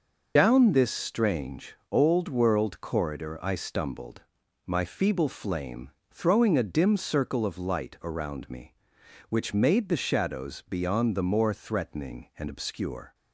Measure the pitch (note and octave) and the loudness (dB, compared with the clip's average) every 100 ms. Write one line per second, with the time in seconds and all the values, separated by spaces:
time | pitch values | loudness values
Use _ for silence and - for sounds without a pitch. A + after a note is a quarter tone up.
0 | _ _ _ C#3+ F#3+ C4 A#3 C3 B2 - | _ _ _ 4 6 6 6 6 2 -2
1 | - - A2 E2 C2+ B1+ - - _ A2+ | -8 0 0 0 -4 -10 -14 -20 _ 2
2 | D3+ F3 E3 B2+ A#2 G#2+ G#2+ - - A2+ | 4 2 0 2 2 4 0 -4 -2 0
3 | E2 D2 D#2 D#2+ F#2 F#2 - - D2+ B1 | 0 -4 -8 -6 -4 -4 -4 -4 -4 -6
4 | A#1+ - _ _ _ _ - F2+ F2+ - | -12 -14 _ _ _ _ -4 -2 -2 0
5 | G3 F3 D3 - G#2 E2 C2 A#1+ C#2+ _ | 0 2 -2 -2 -4 -4 -4 -10 -14 _
6 | _ - D#3+ G#3+ A#3 D3 G#2+ D3 F#3+ G#3 | _ -2 2 4 4 2 2 2 2 2
7 | - D3 C3 B2 G#2+ F2+ F2+ F2 B1+ - | 0 -2 0 0 -2 -2 -4 -2 -4 -8
8 | E2+ D#2+ D2+ C#2 A#1+ B1 A#1+ _ _ _ | -6 -4 -4 -6 -10 -12 -14 _ _ _
9 | - - - A2+ - G#2 B2+ G#3+ F#3+ E3+ | -20 -20 -4 -2 0 2 4 2 0 -4
10 | - B2 E2+ C#2 C#2 C#2+ _ F#2 F2 G#2 | 0 0 0 -4 -8 -12 _ -2 0 2
11 | A#2+ F#2+ F2+ G#2+ A2 G2+ - G#2+ F2+ D#2 | 2 0 0 2 2 -2 -4 -4 -2 -6
12 | C2+ A#1+ - - D2+ C#2+ - - F2 B1 | -8 -10 -14 -8 -8 -6 -10 -6 -6 -6
13 | - _ _ | -14 _ _